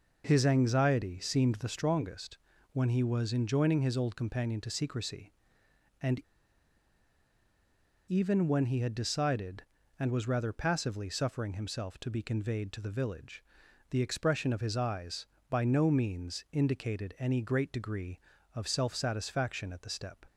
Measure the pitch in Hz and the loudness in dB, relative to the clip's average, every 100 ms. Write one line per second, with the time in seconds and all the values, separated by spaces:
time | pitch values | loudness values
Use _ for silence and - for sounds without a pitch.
0 | _ _ - 147 139 135 123 127 139 127 | _ _ 2 4 6 4 4 4 4 2
1 | 101 90 - 139 127 107 117 - 151 165 | 0 -8 -2 2 2 2 -4 -2 0 0
2 | 92 - - - _ _ _ 131 127 123 | -2 -8 -16 -16 _ _ _ 0 2 2
3 | 120 120 113 123 113 139 156 156 135 123 | 2 2 2 0 2 4 4 4 2 0
4 | 123 - 113 123 120 110 110 - - 123 | -2 -2 -4 -2 -2 -2 -4 -4 -4 -4
5 | - - 101 _ _ _ _ _ _ _ | -6 -10 -16 _ _ _ _ _ _ _
6 | 131 127 - _ _ _ _ _ _ _ | -2 -2 -4 _ _ _ _ _ _ _
7 | _ _ _ _ _ _ _ _ _ _ | _ _ _ _ _ _ _ _ _ _
8 | _ 185 190 196 165 143 131 127 120 113 | _ 0 2 2 4 4 4 2 0 -2
9 | 113 - 147 120 92 98 - _ _ _ | -4 0 0 0 -4 -10 -18 _ _ _
10 | 131 123 113 123 113 - 165 170 127 101 | -2 0 0 0 -2 -2 -2 0 -2 -4
11 | 98 - 131 - 110 95 104 - 95 - | -6 -2 -2 -2 -4 -4 -6 -6 -8 -8
12 | 127 113 - 113 104 110 101 113 104 104 | -6 -4 -2 -2 0 -4 -4 -8 -6 -4
13 | 123 82 - - _ _ - _ _ 131 | -4 -6 -14 -20 _ _ -20 _ _ 0
14 | 123 - 160 147 135 113 117 113 120 98 | 0 0 2 2 0 0 0 0 -2 -2
15 | 87 - - _ _ 123 120 139 160 143 | -8 -10 -12 _ _ 2 4 6 6 4
16 | 113 87 87 - - 151 139 131 113 101 | 2 -2 -6 -10 -4 2 2 2 -2 -4
17 | 98 - 127 127 113 131 135 127 107 104 | -6 -4 0 0 2 0 0 -4 -4 -4
18 | 90 87 _ _ _ 120 104 - 123 - | -6 -10 _ _ _ -8 -4 0 -2 0
19 | 131 110 - 135 123 - 98 90 - - | -2 -2 -2 -2 -2 -4 -8 -10 -10 -10
20 | 95 85 - | -10 -14 -20